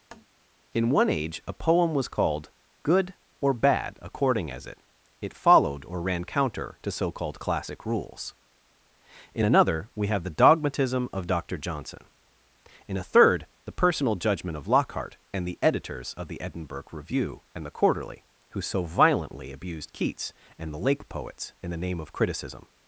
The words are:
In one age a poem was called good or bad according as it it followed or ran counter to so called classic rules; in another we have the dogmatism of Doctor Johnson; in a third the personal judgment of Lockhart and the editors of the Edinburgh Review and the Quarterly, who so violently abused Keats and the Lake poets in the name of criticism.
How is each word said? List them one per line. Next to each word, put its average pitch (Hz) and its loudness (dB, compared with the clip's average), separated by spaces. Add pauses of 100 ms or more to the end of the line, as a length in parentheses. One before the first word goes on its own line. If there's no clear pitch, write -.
(720)
In 117 2
one 202 4
age 82 -2
a 98 -8
poem 170 2
was 135 0
called 78 0 (320)
good 185 2 (260)
or 139 2
bad 101 0
according 113 0
as 62 -10
it - -14 (440)
it - -8
followed 104 4
or 87 -4
ran 87 0
counter 107 -2
to 101 -4
so 85 -2
called 76 -6
classic 80 -4
rules; - -4 (1000)
in 110 2
another 107 4
we 104 0
have 98 0
the 82 -6
dogmatism 135 4
of 92 -4
Doctor 87 -2
Johnson; 76 -8 (800)
in 98 -4
a 92 -2
third 107 6 (180)
the - -10
personal 143 2
judgment 92 -2
of 76 -8
Lockhart 117 0 (160)
and 92 -2
the 90 -6
editors 85 -2
of 87 -8
the 78 -10
Edinburgh 78 -8
Review 78 -4 (140)
and 80 -6
the 69 -10
Quarterly, 80 0 (260)
who 98 -4
so 90 -2
violently 85 2
abused 80 -10
Keats - -4 (260)
and 80 -6
the 76 -6
Lake 143 -2
poets - -10
in 87 -6
the 85 -4
name 90 -2
of 78 -10
criticism. 76 -4 (180)